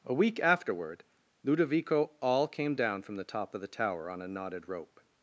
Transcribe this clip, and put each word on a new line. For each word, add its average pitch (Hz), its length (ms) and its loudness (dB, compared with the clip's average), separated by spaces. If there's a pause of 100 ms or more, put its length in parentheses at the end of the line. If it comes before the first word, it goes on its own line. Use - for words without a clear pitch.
A 127 80 -2
week 208 260 4
afterward 87 640 0 (400)
Ludovico 151 680 2 (100)
all 131 260 4
came 147 280 -2
down 110 260 0
from 104 140 -10
the 98 80 -6
top 104 300 -6
of 101 80 -6
the 98 60 -8
tower 90 420 -2
on 90 120 -8
a 92 60 -8
knotted 92 440 -8
rope. 87 320 -10 (220)